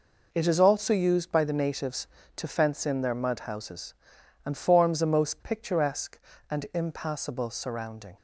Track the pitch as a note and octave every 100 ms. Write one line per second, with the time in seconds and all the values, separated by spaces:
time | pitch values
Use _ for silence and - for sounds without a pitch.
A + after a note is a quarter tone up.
0 | _ _ _ E3+ E3 E3 F#3 G#3 - G3+
1 | F3+ F3+ E3+ D#3+ D3 D3 C#3+ C#3+ C3+ -
2 | - - - - D3+ - D3+ C#3+ D3+ C3+
3 | B2+ A#2+ B2+ A#2+ - G#2+ - E2+ - _
4 | _ - _ _ - C#3+ - F3 E3+ D#3
5 | D#3+ D3+ D3+ - - A3 - F3 D3 C3+
6 | - - _ - _ D3 C#3 E3+ E3+ -
7 | D#3+ D3+ - B2+ A#2 - C3 A#2 A2+ A2
8 | G#2 F2+